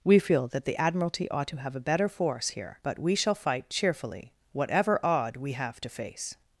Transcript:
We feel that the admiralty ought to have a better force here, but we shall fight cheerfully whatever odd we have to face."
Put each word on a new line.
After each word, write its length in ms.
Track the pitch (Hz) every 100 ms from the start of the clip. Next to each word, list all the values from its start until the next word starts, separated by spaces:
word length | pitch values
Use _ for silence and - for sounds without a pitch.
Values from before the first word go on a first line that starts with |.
We 160 | 180 202
feel 280 | - 156 123
that 180 | 139
the 120 | - -
admiralty 520 | 160 180 170 - -
ought 180 | 143 143
to 100 | 143
have 180 | 135
a 40 | 135
better 300 | 127 165 202
force 400 | - 170 120 -
here, 300 | - 95 -
but 140 | 143 -
we 180 | 165
shall 200 | 196 -
fight 340 | 202 151 127 -
cheerfully 640 | - 190 156 120 90 - _ _
whatever 480 | - 143 175 208 208
odd 340 | 170 160 117 127
we 160 | 139
have 260 | 127 123 -
to 80 | 120
face." 480 | - 104 - - - _ _